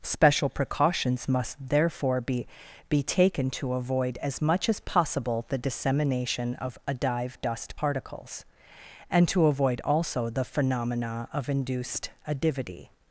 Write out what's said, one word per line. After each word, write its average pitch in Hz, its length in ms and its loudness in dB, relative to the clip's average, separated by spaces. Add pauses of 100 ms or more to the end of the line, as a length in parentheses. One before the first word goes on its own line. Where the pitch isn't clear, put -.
Special - 460 4
precautions 135 800 0
must 127 280 -2 (120)
therefore 147 520 2
be 120 260 -2 (400)
be 147 160 2
taken 160 480 2
to 127 220 -4
avoid 127 460 -2
as 143 220 -4
much 156 260 2
as 220 120 0
possible 123 720 0
the 135 80 0
dissemination 127 1000 0
of 127 220 -8 (100)
adive 127 540 -2
dust - 340 -4
particles, - 720 -6 (640)
and 175 180 6
to 165 200 4
avoid 135 340 2
also 143 480 0
the 123 160 0
phenomena 120 880 0
of 143 160 -4
induced 131 600 -4 (160)
adivity. 139 600 -4 (220)